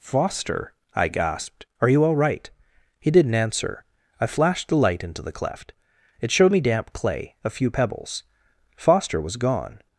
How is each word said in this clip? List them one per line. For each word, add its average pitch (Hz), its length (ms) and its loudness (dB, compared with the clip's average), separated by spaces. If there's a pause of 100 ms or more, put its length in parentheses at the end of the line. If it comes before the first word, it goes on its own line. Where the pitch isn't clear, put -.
"Foster," - 720 -4 (220)
I 90 140 2
gasped. - 580 -6 (120)
"Are 120 80 2
you 143 160 4
all 160 120 2
right?" 143 340 -2 (500)
He 151 120 0
didn't 147 240 6
answer. - 500 -2 (340)
I 120 60 0
flashed 160 460 0
the 165 80 2
light 95 260 2
into 85 180 -10
the 80 120 -10
cleft. - 400 -8 (480)
It 120 100 -4
showed 190 220 6
me 196 100 2
damp 113 320 -2
clay, - 500 -4
a 110 80 -4
few 123 200 -2
pebbles. - 560 -4 (520)
Foster 165 440 2
was 85 160 -8
gone. 127 440 -4 (180)